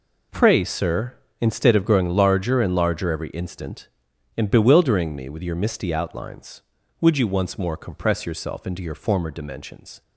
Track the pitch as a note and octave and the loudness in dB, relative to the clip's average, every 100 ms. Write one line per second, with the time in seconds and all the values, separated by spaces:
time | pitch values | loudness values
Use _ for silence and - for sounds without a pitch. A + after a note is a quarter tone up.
0 | _ _ _ - A#3 C3+ F2+ - F2+ F2 | _ _ _ 2 4 4 2 -2 0 0
1 | A#2+ - _ _ A#2 - C3 G#2+ F#2+ G2 | -2 -10 _ _ -2 4 4 4 4 2
2 | F2+ F2+ G2 F#2+ G2+ B2+ G2+ F2+ E2+ E2 | 4 4 4 4 0 0 2 2 0 0
3 | F2+ D#2 D#2 E2 F2+ - C#2+ - - _ | -2 -2 -6 -6 -8 -8 -10 -10 -16 _
4 | _ _ _ - G#2 A2+ A2 D#3+ D#3 G2 | _ _ _ -4 2 4 6 6 4 0
5 | E2 C#2+ C2 D#2 F2 E2+ G#2+ - F#2 D#2+ | 0 -6 -8 -6 -4 -2 -4 -4 -2 -2
6 | E2+ - G#1 G1+ - - _ _ _ _ | -2 -8 -12 -14 -18 -20 _ _ _ _
7 | E3 C#3+ A2 F#2+ F#2 - F2 D#2 - D#2+ | 2 2 0 0 -2 -2 -4 -4 -10 -4
8 | A2 G2+ - D#2 - - - F2 E2+ D2+ | -2 -2 -4 -6 -8 -8 -6 -6 -6 -6
9 | - F#2+ E2 D2+ D2 C2+ - - - - | 0 0 0 -6 -10 -10 -12 -18 -20 -20
10 | _ | _